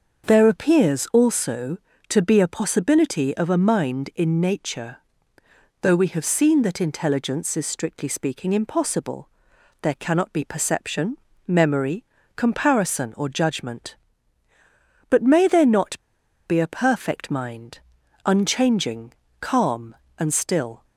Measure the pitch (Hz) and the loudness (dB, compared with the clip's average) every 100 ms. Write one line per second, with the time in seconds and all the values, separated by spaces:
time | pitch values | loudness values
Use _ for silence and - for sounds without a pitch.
0 | _ _ - 220 220 - - 330 175 139 | _ _ 2 4 4 2 2 4 4 0
1 | - 233 240 - - 120 127 165 _ _ | 0 2 2 0 -6 -6 -8 -10 _ _
2 | _ 214 180 214 180 - 202 220 180 311 | _ 0 4 4 4 -2 -2 -2 2 2
3 | 320 - 135 - 170 180 196 220 139 127 | 2 0 -2 -2 0 2 2 2 0 -4
4 | 139 - 165 165 180 202 - - 117 120 | -8 -2 0 2 0 -2 -6 -12 -12 -16
5 | _ _ _ _ _ _ _ _ 190 175 | _ _ _ _ _ _ _ _ 2 4
6 | 190 165 - - 302 311 220 - 165 - | 2 -2 -4 2 4 4 2 0 -4 -2
7 | 156 139 - 139 170 165 147 - 160 - | -2 -2 -4 -6 -4 -6 -6 -6 -8 -8
8 | 143 - 139 127 185 202 220 330 - 170 | -8 -6 -6 -4 -2 -2 -2 -4 -2 -4
9 | 147 135 - _ _ _ _ _ 156 139 | -6 -12 -14 _ _ _ _ _ -6 -4
10 | - 165 - 160 - 151 - 165 - - | -2 -2 0 -6 -6 -6 -4 -4 -4 -4
11 | 180 294 _ _ - 175 156 139 135 190 | -4 -6 _ _ 0 2 4 2 -2 -6
12 | _ _ _ - 240 - 294 254 180 - | _ _ _ -2 -2 0 2 2 0 -4
13 | 120 - 143 131 160 - 127 120 - - | -8 -6 -6 -2 -2 -2 -12 -12 -16 -20
14 | _ _ _ _ _ _ _ _ _ _ | _ _ _ _ _ _ _ _ _ _
15 | _ 254 240 320 370 349 277 214 - - | _ 2 4 4 6 4 4 4 0 -10
16 | _ _ _ _ - 165 160 - 254 247 | _ _ _ _ -2 -2 -2 0 0 0
17 | - - - 139 123 117 117 - _ _ | -4 -8 -6 -6 -6 -12 -18 -20 _ _
18 | _ _ - 196 202 - 254 220 127 113 | _ _ 0 2 0 0 0 0 -2 -8
19 | 117 _ _ _ - 262 175 117 117 - | -16 _ _ _ -2 0 0 -2 -8 -20
20 | _ - 156 - - 180 120 113 _ | _ -4 -2 -2 -2 -2 -2 -10 _